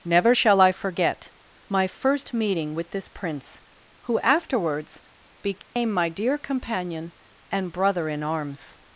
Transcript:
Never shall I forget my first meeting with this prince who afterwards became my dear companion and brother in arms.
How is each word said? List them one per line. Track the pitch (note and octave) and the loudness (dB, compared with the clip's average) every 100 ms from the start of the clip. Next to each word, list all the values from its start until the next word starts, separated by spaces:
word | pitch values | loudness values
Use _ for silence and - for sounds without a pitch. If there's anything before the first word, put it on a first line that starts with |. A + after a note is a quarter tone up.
Never | E3+ E3+ G#3+ | 4 4 6
shall | B3 A3+ G3 | 4 4 6
I | F#3 | 6
forget | F#3 G3 F3 D#3+ - - _ - - - | 4 -6 0 0 0 -12 _ -20 -20 -4
my | G3 F#3+ | -2 -2
first | - C4 C#4 - | 0 0 0 -2
meeting | A#3 G#3+ F3+ D3+ | -2 0 0 -2
with | D#3 E3+ | -4 -4
this | G3 - | -8 -8
prince | - F3 D3 - - - - - - | -8 -6 -6 -8 -20 -20 -20 -20 -14
who | - A#3 | -2 0
afterwards | - D#4 - A#3+ E3+ D3 D3+ - - _ - - | 2 0 0 0 0 -2 -6 -18 -20 _ -20 -6
became | G3+ F#3+ - A#3+ A#3 | -6 -6 -8 -4 -2
my | G3 E3+ | 0 -2
dear | E3 A3+ C#4+ | -2 -2 -2
companion | - C4+ A3+ G#3 F3+ D#3+ E3 - - - - | -2 -6 -2 -4 -4 -6 -8 -14 -20 -20 -6
and | G3 F#3 | -4 -4
brother | F3 G3 F3+ D#3 | 0 0 2 -2
in | D3+ | -4
arms. | D3+ D#3+ D3 C#3+ - - - | -2 -4 -4 -10 -16 -20 -20